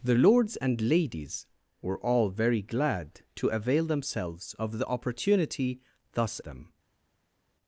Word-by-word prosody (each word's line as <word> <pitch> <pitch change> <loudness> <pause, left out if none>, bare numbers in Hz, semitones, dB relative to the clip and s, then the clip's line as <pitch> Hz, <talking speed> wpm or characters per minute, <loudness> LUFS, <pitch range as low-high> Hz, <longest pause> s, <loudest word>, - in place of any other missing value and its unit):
The 125 -1 +3
lords 225 - +6
and 125 -4 0
ladies 115 - 0 0.3
were 95 +1 -4
all 120 -3 +3
very 110 +2 +1
glad 110 - -2
to - - 0
avail 125 +9 +1
themselves 130 - -4
of 110 0 -4
the - - -1
opportunity 125 - 0 0.3
thus 115 -2 -1
them. 70 -5 -15
120 Hz, 125 wpm, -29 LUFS, 105-140 Hz, 0.3 s, lords